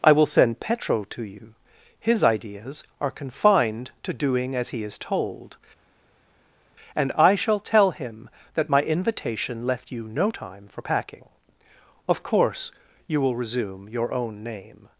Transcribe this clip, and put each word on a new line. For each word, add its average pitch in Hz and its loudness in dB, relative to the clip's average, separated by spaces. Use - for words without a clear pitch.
I 151 8
will 151 6
send 120 2
Petro 131 -2
to - -10
you; 107 -14
his 220 0
ideas 113 -2
are 135 -2
confined 127 2
to 165 -6
doing 127 -2
as 123 -2
he 113 -6
is 104 -8
told, 110 -6
and 139 0
I 175 8
shall 208 0
tell 202 4
him 113 -10
that 151 -2
my 143 4
invitation 131 -4
left 127 -2
you 117 -6
no 143 0
time 101 -10
for - -12
packing. - -4
Of 170 2
course 147 0
you 151 0
will 131 2
resume 107 -4
your 117 -4
own 113 -4
name." 107 -12